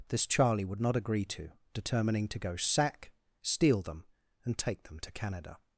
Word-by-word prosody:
This 120 - +2
Charlie 115 -8 +4
would 100 +3 -7
not 120 +1 +2
agree 110 -4 0
to, - - -9 0.2
determining 110 -2 0
to - - -6
go 90 -4 -5
sack, 145 +10 +2 0.3
steal 140 - +4
them, 80 -2 -11 0.4
and 120 -2 -2
take - - -3
them 80 - -16
to 90 - -9
Canada. 90 -6 -8
110 Hz, 175 wpm, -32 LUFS, 95-120 Hz, 0.4 s, Charlie